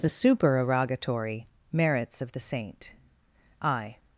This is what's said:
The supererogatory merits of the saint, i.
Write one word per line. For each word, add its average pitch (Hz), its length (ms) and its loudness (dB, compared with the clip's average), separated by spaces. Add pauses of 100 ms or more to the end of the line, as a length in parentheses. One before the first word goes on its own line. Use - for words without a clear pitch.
The 160 80 2
supererogatory 127 1400 2 (300)
merits 151 480 0
of 127 100 -8
the - 80 -8
saint, - 540 -6 (680)
i. 113 360 -2 (200)